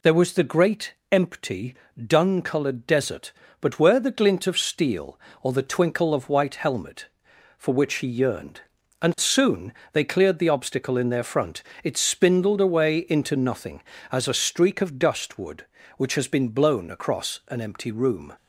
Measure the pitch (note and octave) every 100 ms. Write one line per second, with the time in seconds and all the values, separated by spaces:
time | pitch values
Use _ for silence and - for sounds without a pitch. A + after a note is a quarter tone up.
0 | E3 D#3+ F3 - C#3 D#3 G3 G#3 - _
1 | _ G3 F#3 - - F#2 B2 - _ -
2 | A2+ D#3 F#3 F#3 E3 D#3 C#3 B2 - D3+
3 | - F2 - _ - _ D3 - D#3+ B3
4 | B3+ - G3+ F#3 F#3+ E3+ - - D3+ F#2
5 | C#2 - - - C3 C3 C3+ - E3+ -
6 | E3 D3 - C#3+ C#3+ - D#3 B2 D#2+ -
7 | - _ _ _ _ _ - C3 C#3 -
8 | C3 A#2+ C3 F2+ D2 - _ _ _ _
9 | E3+ - - - C4+ F#2+ F#2+ - - D3+
10 | D3 F#3 F#3+ E3+ E3 C#3 - C3 - B2+
11 | B2 A#2+ A#2 D3+ F2+ - - - E3+ -
12 | - - F#3 F3+ F#3+ G3+ F#3+ E3 D#3 D#3
13 | E3 D#3 - C#3+ B2+ - - D2+ - -
14 | - C3 C3+ A#2+ - - F3+ - F#3+ C3
15 | D#3 - - - E2 - - _ - -
16 | C3+ - C3 D3 B2 A2+ D3+ B2 E2+ -
17 | - F#2+ - - _ B2+ A2 - A#2+ G#2+
18 | C3 F#2+ C#2+ -